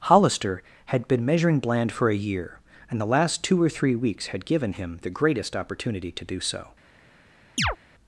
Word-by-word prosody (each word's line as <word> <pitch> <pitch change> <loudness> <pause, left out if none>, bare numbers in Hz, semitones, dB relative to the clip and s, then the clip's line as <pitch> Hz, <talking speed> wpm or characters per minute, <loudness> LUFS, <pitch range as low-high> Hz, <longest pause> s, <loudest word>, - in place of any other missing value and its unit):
Hollister 105 - +5 0.2
had 125 -3 -1
been 125 -3 +2
measuring 165 +1 +4
Bland 120 -2 0
for 120 +2 +2
a 105 - +2
year, 100 -4 -5 0.3
and 115 - -3
the 105 - -2
last 160 +8 +2
two 185 -3 +3
or 165 - +5
three 135 -4 +1
weeks 115 -5 -2
had 95 -1 -8
given 140 - 0
him 85 -4 -9
the 90 - -5
greatest 150 - 0
opportunity 95 -7 -5
to 85 - -9
do 90 +1 -7
so. - - -4
120 Hz, 180 wpm, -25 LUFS, 95-145 Hz, 0.3 s, Hollister